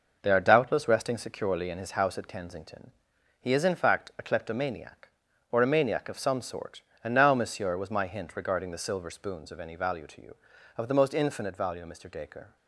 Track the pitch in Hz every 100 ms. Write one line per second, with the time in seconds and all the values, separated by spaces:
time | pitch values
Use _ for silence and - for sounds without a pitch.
0 | _ _ 101 95 92 110 135 147 127 113
1 | - 117 - - 101 87 87 87 95 -
2 | 95 - - - 87 87 78 - - _
3 | _ _ _ _ 123 135 180 170 120 95
4 | - - - 127 - 113 143 92 60 -
5 | - _ _ _ _ 120 123 156 131 87
6 | - 98 139 131 - - - - _ _
7 | 117 123 143 131 107 - 98 90 98 107
8 | 95 101 85 - 92 90 90 85 - 98
9 | 85 - 104 87 73 82 82 85 92 87
10 | 73 - - - _ - - - 117 139
11 | 135 151 147 - 101 90 95 87 85 80
12 | 90 82 73 76 90 _